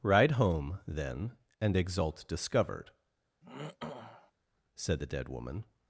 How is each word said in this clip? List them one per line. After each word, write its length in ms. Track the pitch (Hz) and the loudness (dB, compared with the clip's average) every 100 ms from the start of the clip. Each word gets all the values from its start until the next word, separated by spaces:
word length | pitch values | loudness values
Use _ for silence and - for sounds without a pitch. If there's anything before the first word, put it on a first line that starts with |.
"Ride 280 | 101 98 147 | 6 6 6
home, 480 | 127 104 80 71 95 - | 6 4 2 -2 -6 -6
then, 500 | 76 69 64 113 - _ _ | -4 -4 -4 -6 -8 _ _
and 180 | 107 92 | 2 2
exult 500 | 90 92 78 - - | 2 0 -2 -2 -8
discovered," 640 | 82 - - 87 50 - _ _ _ _ _ - 127 151 - 156 127 113 - _ _ _ _ _ | -6 0 0 0 -4 -12 _ _ _ _ _ -18 -12 -12 -12 -14 -14 -16 -20 _ _ _ _ _
said 260 | - - 78 | -10 -2 -2
the 120 | 69 | -2
dead 160 | 71 65 | -6 -6
woman. 380 | 64 60 82 - _ | -8 -8 -8 -10 _